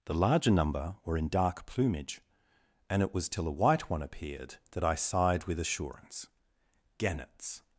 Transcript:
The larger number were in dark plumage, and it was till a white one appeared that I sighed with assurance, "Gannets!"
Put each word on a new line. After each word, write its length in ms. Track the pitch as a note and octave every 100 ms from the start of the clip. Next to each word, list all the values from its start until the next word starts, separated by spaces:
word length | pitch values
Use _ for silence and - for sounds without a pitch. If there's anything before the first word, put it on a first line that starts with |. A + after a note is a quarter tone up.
The 80 | -
larger 380 | E2 F#2+ D#3+ B2
number 440 | F#2 D2+ D2 D#2+ F#2+
were 120 | - E2
in 120 | D#2+
dark 380 | F#2+ F#2 - -
plumage, 560 | - B2+ D#2 C#2 - _ _ _ _ _ _ _
and 140 | G2
it 120 | G2
was 140 | F#2 -
till 180 | - D#2+
a 60 |
white 380 | D2 A#2 D#3 -
one 120 | D#2
appeared 540 | C#2 - D2+ C#2 C2 - _
that 120 | -
I 100 | D#2+
sighed 500 | E2 - F#2+ F2+ F2
with 160 | - E2
assurance, 680 | E2+ - D2 - - - - _ _ _ _ _ _ _
"Gannets!" 640 | G#2 D2+ B1 _ - - _